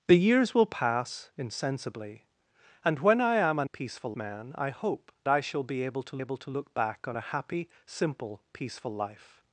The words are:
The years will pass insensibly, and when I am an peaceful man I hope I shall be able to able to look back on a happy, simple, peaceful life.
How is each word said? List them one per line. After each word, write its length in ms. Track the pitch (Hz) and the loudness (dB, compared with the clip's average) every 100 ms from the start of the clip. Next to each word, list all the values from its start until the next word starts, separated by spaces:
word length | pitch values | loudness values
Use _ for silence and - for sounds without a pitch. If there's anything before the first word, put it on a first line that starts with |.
| - | 8
The 80 | |
years 380 | 180 196 254 247 | 8 8 6 4
will 120 | 240 | 4
pass 640 | 214 - 120 120 120 - - - | 2 2 0 0 -4 -12 -14 -10
insensibly, 880 | 120 - 143 135 127 110 107 110 _ _ _ _ - _ | -8 -4 -4 -4 -6 -10 -12 -14 _ _ _ _ -20 _
and 160 | 165 151 | -2 4
when 220 | 185 233 | 4 6
I 140 | 240 | 4
am 240 | 233 165 151 | 4 4 2
an 100 | 135 | -2
peaceful 420 | - 127 - 123 | -4 -10 -6 -8
man 380 | 107 107 104 117 | -6 -6 -8 -12
I 140 | - 135 | -4 -4
hope 420 | 131 214 156 - _ 139 | -2 -2 -2 -6 _ 2
I 140 | 143 | 2
shall 220 | - 147 | 2 -4
be 200 | 127 135 | -2 -4
able 200 | 131 131 | -2 -4
to 140 | 123 135 | -8 -10
able 200 | 131 131 | -6 -8
to 140 | - | -4
look 240 | 139 139 | -6 -4
back 320 | - 110 107 - | -2 -2 -2 -6
on 100 | |
a 160 | 120 - | -6 -4
happy, 380 | 147 - 170 165 _ | -6 -4 -6 -8 _
simple, 560 | - - 165 135 113 104 _ | -18 -2 -2 -2 -8 -10 _
peaceful 420 | - 127 - 127 | -10 -10 -8 -8
life. 460 | 104 104 104 - - _ | -4 -6 -6 -20 -20 _